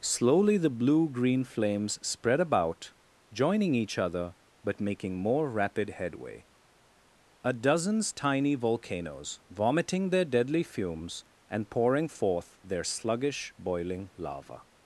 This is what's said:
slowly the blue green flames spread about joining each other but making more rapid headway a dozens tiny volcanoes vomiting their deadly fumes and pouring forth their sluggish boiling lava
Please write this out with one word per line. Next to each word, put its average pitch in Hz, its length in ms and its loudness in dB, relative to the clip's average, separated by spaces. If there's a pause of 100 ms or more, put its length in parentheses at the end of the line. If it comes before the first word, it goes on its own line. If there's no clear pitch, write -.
slowly 190 560 4
the 165 120 2
blue 143 400 4
green 127 340 2
flames 104 580 -2
spread - 380 0
about 104 540 0 (380)
joining 160 440 2
each 113 220 0
other 87 380 -2 (280)
but - 180 -2
making 101 360 -4
more 127 320 0
rapid 101 420 -2
headway 64 540 -8 (960)
a 127 100 0
dozens 165 600 0
tiny 139 400 2
volcanoes 90 960 -4
vomiting 165 600 0
their 185 140 2
deadly 139 360 2
fumes 87 640 -6 (260)
and 104 220 -4
pouring 131 360 2
forth 92 560 -2
their 92 200 -4
sluggish 120 760 -4
boiling 92 580 -4
lava 69 460 -10 (240)